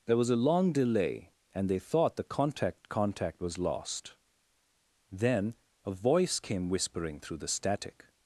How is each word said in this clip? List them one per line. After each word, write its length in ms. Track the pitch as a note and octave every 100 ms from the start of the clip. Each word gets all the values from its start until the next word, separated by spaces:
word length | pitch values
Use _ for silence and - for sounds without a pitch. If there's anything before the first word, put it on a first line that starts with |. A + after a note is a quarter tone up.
| -
There 100 | A#2
was 140 | A#2+
a 40 |
long 360 | A#2+ C3+ F3 F#3
delay 600 | C#3 B2 A2 D#2+ A1+ - _ _
and 160 | F#2+ G2
they 100 | F#2
thought 380 | - D#3+ D3+
the 80 | -
contact 640 | - - D3 - F#2+ - -
contact 560 | A2 G#2 F#2+ F2+ -
was 160 | F2 F2
lost. 560 | F2 B1+ - - - - _ _ _ _ _ _ _ _ _
Then 440 | F#2+ A#2+ A#2 G#2 - _ _
a 60 | -
voice 480 | F#2+ A#2 E3+ F#3 -
came 300 | - G2+ F2+
whispering 500 | F#2 - F2+ E2 D2
through 180 | - D#2+
the 100 | D2+
static. 600 | - F#2+ G2+ - _ - _